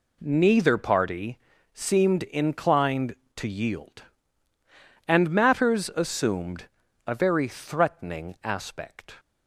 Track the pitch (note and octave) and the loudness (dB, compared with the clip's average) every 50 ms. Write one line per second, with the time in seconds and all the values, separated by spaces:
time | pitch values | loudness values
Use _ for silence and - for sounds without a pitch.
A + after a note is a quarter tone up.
0 | _ _ _ _ - D3 C#3+ D#3 F3 G3 A3+ A3+ F3 D#3 A#2+ G#2+ - - G#2 F#2 | _ _ _ _ -6 -2 2 4 4 6 4 6 4 4 2 2 2 2 2 2
1 | F#2 F2+ F2+ F2 G2 A2+ B2+ _ _ _ _ _ _ _ _ - - - G3 F#3+ | 2 0 -4 -8 -8 -10 -12 _ _ _ _ _ _ _ _ -10 -4 0 2 4
2 | F#3+ F#3+ F#3+ E3+ D3 - - D3 D3+ D#3 D3+ - - E3+ D#3 C#3+ C#3 C#3 C3+ C3+ | 4 4 2 0 -2 -4 -4 -2 -2 -2 -4 -2 0 2 2 4 2 0 -2 -2
3 | C3 A#2+ - _ _ _ _ - - A2 G2 G2 A2 A#2 G2+ D#2 D2 _ _ - | -4 -6 -8 _ _ _ _ -8 -8 -6 -4 -4 -4 -4 -4 -6 -10 _ _ -20
4 | - _ _ _ _ _ _ _ _ _ _ _ _ _ _ - - - _ _ | -20 _ _ _ _ _ _ _ _ _ _ _ _ _ _ -20 -20 -20 _ _
5 | _ - E3 E3+ F3 D#3 E3 G#3 A3+ B3+ B3+ - B3+ A#3 A3+ G#3+ F3 - - - | _ 2 4 4 4 4 2 2 2 2 2 2 2 0 0 -2 -4 -6 -4 -6
6 | F3 - - - - A2+ G2 F#2 F2 F2+ F2+ F2 - _ _ _ _ _ _ _ | -4 -4 -4 -2 -2 -2 -2 -2 -6 -8 -10 -12 -14 _ _ _ _ _ _ _
7 | _ - A#2+ A#2 F3+ F#3 F3 D#3+ C#3 A#2+ - - - - - D3+ E3+ D3+ _ _ | _ -8 -2 0 0 2 2 0 0 -2 -6 -14 -14 -8 0 0 0 0 _ _
8 | - F2 E2+ D#2+ D#2+ F2 F#2 _ - A2 G2+ F#2 - - - - - - _ - | -10 -8 -8 -8 -10 -12 -14 _ -6 -4 -4 -4 -6 -12 -12 -14 -14 -14 _ -20
9 | _ - - - _ _ _ _ _ | _ -20 -20 -20 _ _ _ _ _